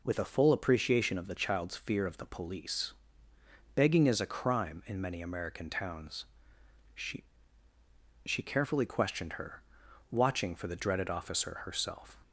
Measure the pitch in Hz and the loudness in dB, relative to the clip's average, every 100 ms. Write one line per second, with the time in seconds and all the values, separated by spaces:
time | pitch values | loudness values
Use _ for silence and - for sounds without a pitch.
0 | - 113 95 - 151 131 - 120 - 120 | 0 -2 0 4 6 6 6 4 6 2
1 | - 95 90 90 - 95 87 - - 101 | 2 -4 -4 -4 -2 -2 -2 -8 -2 0
2 | 92 - - - 85 92 - - - - | 0 -4 -12 -8 -8 -8 -6 -6 -6 -10
3 | - - - - - - - - 151 165 | -20 -20 -20 -20 -20 -20 -4 4 6 8
4 | 143 104 98 - 127 123 85 78 - 98 | 6 4 0 0 0 2 0 -6 -8 -6
5 | 92 85 87 90 85 - 80 - 95 80 | -4 -6 -6 -6 -6 -8 -8 -6 -6 -8
6 | 78 - - - - - - - - - | -10 -12 -14 -20 -20 -20 -20 -20 -20 -12
7 | - - - - - - - _ _ - | -8 -10 -12 -20 -20 -20 -20 _ _ -20
8 | - - - - - 139 143 147 120 - | -20 -16 -4 -4 0 -2 0 0 0 0
9 | 101 - 82 - - - - - - - | 0 -2 -8 -8 -10 -12 -20 -20 -20 -20
10 | - 117 131 - 92 82 90 85 104 92 | -4 2 4 2 -4 -4 -8 -2 0 0
11 | 90 87 - - - 85 - - - 85 | 0 -4 -4 -4 -4 -8 -8 -6 -6 -8
12 | - - - | -16 -20 -20